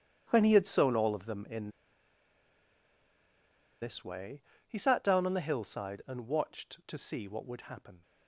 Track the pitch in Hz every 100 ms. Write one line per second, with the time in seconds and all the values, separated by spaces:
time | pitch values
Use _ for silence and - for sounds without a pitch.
0 | _ _ _ 233 214 214 - - 139 113
1 | 110 104 104 101 101 113 104 - _ _
2 | _ _ _ _ _ _ _ _ _ _
3 | _ _ _ _ _ _ _ _ 117 -
4 | - 92 98 143 _ _ _ 208 277 254
5 | - 185 185 185 147 135 107 117 98 101
6 | - 123 117 151 - - - - - 147
7 | - 139 101 107 131 123 - 110 - 90
8 | _ _